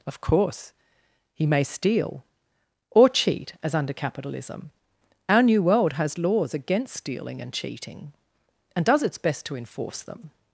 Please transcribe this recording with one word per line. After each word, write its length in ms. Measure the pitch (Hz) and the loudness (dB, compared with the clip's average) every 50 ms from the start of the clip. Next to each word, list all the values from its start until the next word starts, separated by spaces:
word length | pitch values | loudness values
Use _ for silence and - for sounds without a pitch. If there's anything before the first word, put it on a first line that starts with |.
| _ | _
Of 160 | - - - | -12 -12 -6
course, 520 | - - 156 180 202 170 - - - - _ _ _ _ _ _ _ _ _ _ _ _ _ | 2 4 4 4 4 2 -2 -10 -18 -20 _ _ _ _ _ _ _ _ _ _ _ _ _
he 120 | _ 156 | _ 2
may 180 | 151 151 143 139 | 2 4 2 2
steal, 640 | - - - - 190 233 202 - - - 135 _ _ _ _ _ _ _ _ _ _ _ _ _ _ | 0 -4 -2 0 0 2 2 -2 -4 -8 -12 _ _ _ _ _ _ _ _ _ _ _ _ _ _
or 180 | - 220 247 262 | 8 8 8 8
cheat, 440 | 262 - - 196 143 - - - - _ - | 6 2 0 0 -2 -2 -8 -14 -14 _ -6
as 100 | 156 165 | -2 -2
under 180 | 156 143 139 139 | -2 -2 -2 -6
capitalism; 760 | - - 131 - - 123 143 135 131 127 - - - - 151 _ _ _ _ _ _ _ _ _ _ _ - | -4 -6 -6 -6 -8 -10 -8 -10 -10 -10 -12 -14 -14 -14 -16 _ _ _ _ _ _ _ _ _ _ _ 2
our 120 | 196 226 | 4 6
new 220 | 254 240 220 214 175 | 6 6 6 4 4
world 300 | 170 202 240 208 160 131 | 4 4 4 2 0 0
has 240 | 139 151 147 - | -2 -4 -4 -2
laws 360 | 175 165 180 214 220 160 123 - | -2 -2 0 0 0 0 -2 -4
against 420 | 147 131 - 180 220 262 240 - | -8 -2 -2 -2 -2 -2 -6 -12
stealing 480 | - _ - 127 - - 123 127 127 | -10 _ -8 -8 -6 -8 -10 -10 -10
and 120 | 120 123 - | -10 -10 -8
cheating, 600 | - - 123 117 117 - - - 95 - 147 _ _ _ _ _ _ _ _ _ _ _ _ _ | -8 -8 -8 -10 -10 -12 -14 -14 -14 -16 -16 _ _ _ _ _ _ _ _ _ _ _ _ _
and 100 | 180 160 | 0 2
does 180 | 220 269 302 294 | 4 2 2 2
its 140 | 185 - | -2 -4
best 280 | - - 165 143 - - | -2 -2 -2 -2 -2 -8
to 100 | - 143 | -10 -10
enforce 460 | 123 120 - - - 127 - - - | -10 -10 -10 -8 -8 -8 -8 -8 -12
them. 300 | - - - - 208 151 _ _ _ _ | -14 -14 -16 -14 -16 -20 _ _ _ _